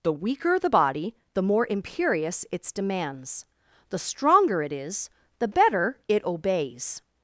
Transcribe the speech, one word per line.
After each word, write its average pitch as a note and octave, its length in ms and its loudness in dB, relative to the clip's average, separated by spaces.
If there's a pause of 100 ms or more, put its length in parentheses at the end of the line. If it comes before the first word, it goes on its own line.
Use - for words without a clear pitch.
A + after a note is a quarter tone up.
The E3 80 2
weaker B3+ 460 0
the F4+ 120 0
body, D#3+ 460 2 (200)
the F#3+ 80 0
more G3+ 280 2
imperious G3 800 -2
its - 220 -6
demands; E3+ 760 -6 (440)
the F#3+ 80 -4
stronger C#4+ 640 4
it D3+ 100 -4
is, C#3+ 380 -6 (300)
the A#3 80 0
better A3+ 500 2 (100)
it G#3 160 2
obeys. D#3+ 800 -2 (220)